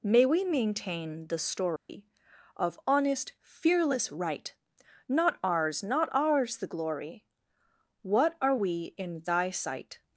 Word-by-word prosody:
May 235 +4 +7
we 325 +8 +3
maintain 185 - -2
the 165 +1 -3
story 180 +4 -3 0.5
Of 175 -1 -2
honest, 275 -1 +2
fearless 325 -6 +2
right! - - -5 0.6
Not 330 +6 +3
ours, 165 -2 +1
not 295 +10 +1
ours 275 -4 +3
the 190 -5 -6
Glory! 160 +4 -6 0.8
What 260 - +3
are 270 0 +3
we 175 -8 -2
in 175 -4 -7
Thy 175 +2 +1
sight? 185 - -5
210 Hz, 125 wpm, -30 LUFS, 170-275 Hz, 0.8 s, May